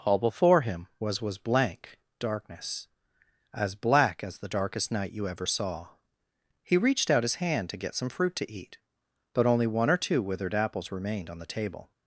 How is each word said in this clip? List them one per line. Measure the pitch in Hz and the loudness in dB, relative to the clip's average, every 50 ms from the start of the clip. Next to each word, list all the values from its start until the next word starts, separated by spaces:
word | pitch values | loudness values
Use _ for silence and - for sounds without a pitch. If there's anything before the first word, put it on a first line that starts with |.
| - | 4
All | 104 101 | 4 2
before | 95 117 117 - - - 175 180 165 | 4 4 0 2 4 6 8 8 6
him | 123 110 90 85 90 _ _ _ | 6 0 -6 -6 -10 _ _ _
was | 110 107 101 - | -4 -4 -2 -2
was | 117 104 95 | -4 -6 -6
blank | - _ 117 117 131 131 107 - _ - - - _ _ _ _ _ | -6 _ 0 2 2 2 2 -2 _ -18 -20 -20 _ _ _ _ _
darkness, | - 113 107 107 _ - 87 - - - - - - _ _ _ _ _ _ _ _ _ _ _ _ _ - | -4 -4 -4 -4 _ -12 -16 -14 -12 -12 -12 -12 -14 _ _ _ _ _ _ _ _ _ _ _ _ _ -4
as | - 104 95 98 | -4 -4 -4 -4
black | _ - 113 131 143 139 107 87 - - | _ 2 4 6 6 4 4 0 -6 -10
as | 95 - - | -10 -10 -12
the | - 92 | -10 -4
darkest | - 101 98 98 - 107 - - | -2 -2 -2 -2 -4 -6 -6 -4
night | 117 104 98 - | -4 -4 -4 -6
you | - 107 101 | -6 -6 -6
ever | 92 90 90 92 | -6 -4 -4 -4
saw. | 87 - - 107 95 85 80 85 - _ _ _ _ _ _ _ _ _ _ _ _ _ _ _ | -4 -4 -2 -4 -4 -4 -6 -10 -14 _ _ _ _ _ _ _ _ _ _ _ _ _ _ _
He | - 180 180 | 2 2 4
reached | 208 262 269 - - - | 4 2 2 2 2 2
out | 151 123 113 | 2 2 2
his | 117 - | 0 -2
hand | - 175 175 156 120 90 85 | -2 -2 0 0 0 -2 -4
to | - 92 | -6 -6
get | 92 - - | -8 -6 -4
some | - 131 127 | -4 -6 -6
fruit | - - 180 180 - | -2 -2 -2 -2 0
to | - - - | -4 -6 -6
eat, | 110 98 90 _ - _ _ _ _ _ _ _ _ _ _ _ _ | -6 -12 -12 _ -18 _ _ _ _ _ _ _ _ _ _ _ _
but | 123 117 | 4 4
only | 120 120 120 117 | 4 4 4 2
one | 113 107 113 113 131 | 2 2 2 2 2
or | 175 | 2
two | 180 - - 170 131 | 0 0 0 0 0
withered | 98 98 92 87 98 90 98 | 0 0 -4 -2 -2 -2 0
apples | 104 107 110 - 98 87 - | 0 0 0 -2 -6 -8 -6
remained | 98 92 95 101 110 101 85 87 | -8 -6 -4 -4 -4 -4 -6 -8
on | 85 82 | -10 -10
the | 82 | -10
table. | - - 113 107 98 85 - - _ _ _ _ | -8 -6 -4 -4 -4 -6 -10 -16 _ _ _ _